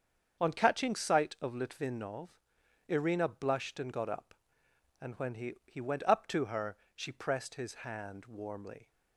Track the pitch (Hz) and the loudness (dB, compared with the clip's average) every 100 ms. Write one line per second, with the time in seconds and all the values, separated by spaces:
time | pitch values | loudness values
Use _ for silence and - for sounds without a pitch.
0 | _ _ _ _ 165 - 226 - 262 208 | _ _ _ _ 0 6 6 6 -2 -2
1 | - 160 151 - 127 120 127 - 135 120 | 4 6 4 -2 -4 -2 -4 -2 -4 -2
2 | 101 107 175 _ _ _ _ _ - 156 | -4 -8 -12 _ _ _ _ _ -2 2
3 | 156 175 165 - 135 135 - - 127 123 | 2 2 0 0 0 0 -2 -6 -6 -4
4 | 107 - _ - _ _ _ _ _ _ | -2 -4 _ -20 _ _ _ _ _ _
5 | 131 117 131 113 120 - _ 139 123 143 | -12 -4 -6 -4 -8 -8 _ -8 -4 0
6 | 180 220 - 165 120 113 107 98 _ - | 4 4 4 -2 0 0 -2 -6 _ -10
7 | - - - 131 - - 120 - 131 110 | -10 -4 0 0 -2 -8 -8 -8 -8 -6
8 | 101 98 113 107 104 104 104 107 107 _ | -8 -10 -14 -8 -8 -8 -10 -14 -20 _
9 | _ | _